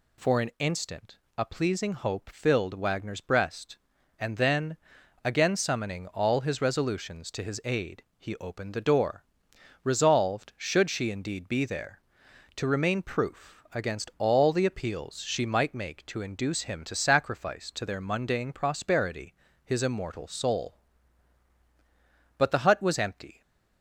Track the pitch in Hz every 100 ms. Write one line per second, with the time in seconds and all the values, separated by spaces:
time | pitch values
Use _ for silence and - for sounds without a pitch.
0 | _ _ - 123 117 _ 147 170 - 80
1 | - - _ - 113 - 170 185 208 160
2 | 113 95 - - 151 131 95 98 98 98
3 | 101 101 - 127 90 - - - _ _
4 | _ _ 113 107 127 147 156 160 _ -
5 | _ _ 123 127 165 196 - 123 104 90
6 | 90 104 107 123 135 139 131 131 135 98
7 | - 82 - - 98 107 120 120 85 90
8 | _ _ - 107 92 - 98 110 107 147
9 | 98 - _ _ _ _ - _ 131 127
10 | 156 143 95 104 - _ - 180 190 -
11 | 120 101 101 95 87 123 139 82 - -
12 | _ _ - - _ - 135 139 165 190
13 | - - 110 - - - _ 120 113 107
14 | - _ 110 123 147 165 185 - 123 92
15 | 71 - - - 117 110 147 123 92 -
16 | - 117 98 98 127 165 - 90 80 -
17 | - 143 - 117 - 67 - - 107 98
18 | 95 107 123 120 123 - 143 147 - 170
19 | 92 80 65 _ _ _ - 123 131 117
20 | 87 - - - 127 101 62 _ _ _
21 | _ _ _ _ _ _ _ _ _ _
22 | _ _ _ _ 135 139 151 208 185 160
23 | 101 - - _ _ _ _ _